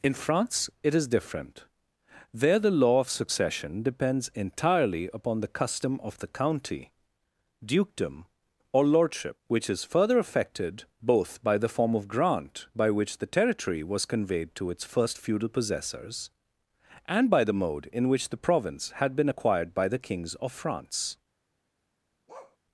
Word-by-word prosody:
In 135 -1 +3
France 165 - +1
it 150 +1 +2
is 160 -3 +3
different. 120 -2 -3 0.7
There 140 - +5
the 215 -1 +3
law 130 -6 +6
of 130 - -6
succession 95 +9 -1
depends 130 0 -1
entirely 100 - +1
upon 110 0 -3
the 105 - -6
custom 135 0 -1
of - - -10
the - - -9
county, 140 - -3 0.7
dukedom, 125 - -1 0.5
or 135 - +6
lordship, 160 +2 +3
which 115 -1 0
is 100 - -1
further 205 +9 +4
affected 225 - -2 0.2
both - - +2
by 105 -1 +3
the 115 - +1
form 115 -1 +1
of 105 -3 -1
grant - - -1
by 110 0 +3
which 105 -1 -1
the - - -5
territory 175 - +1
was 100 +4 -2
conveyed 95 -8 -3
to 90 -2 -4
its - - -7
first 120 -1 0
feudal 110 0 -2
possessors 115 -1 -4 0.8
and 230 +9 +3
by 115 - +6
the 110 -3 0
mode 75 -6 -3
in 120 +2 0
which 130 -2 +2
the 115 - -7
province 170 +5 0
had 140 -1 0
been 150 0 +3
acquired 85 -10 +1
by 95 0 +1
the 130 - -2
kings 90 -9 -7
of - - -6
France. - - -4
120 Hz, 155 wpm, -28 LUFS, 100-150 Hz, 0.8 s, law